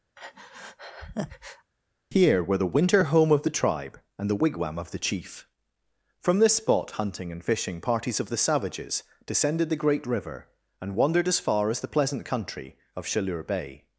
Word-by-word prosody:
Here 180 - +5
were 95 +2 0
the 95 - +1
winter 180 - +4
home 160 0 +5
of 145 - +5
the 155 0 -1
tribe 70 -4 -1 0.2
and 100 +1 -3
the 105 - +1
wigwam 95 - -1
of 85 -1 -8
the - - -7
chief. - - -5 0.7
From 180 +3 +2
this 220 0 +7
spot 220 - +1
hunting 95 -4 -5
and 85 0 -11
fishing 95 -6 -2
parties 115 +1 -1
of - - -5
the - - -3
savages - - 0 0.2
descended 160 +2 +1
the 155 -2 -2
great 145 -1 +2
river 125 - -5 0.3
and 95 +1 -7
wandered 170 +8 +3
as 180 - +4
far 105 0 0
as 115 - -1
the - - -9
pleasant 145 -2 0
country 100 - -6 0.2
of - - -8
Chaleur 95 -6 -2
Bay. 75 -9 -6
115 Hz, 165 wpm, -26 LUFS, -, 0.7 s, this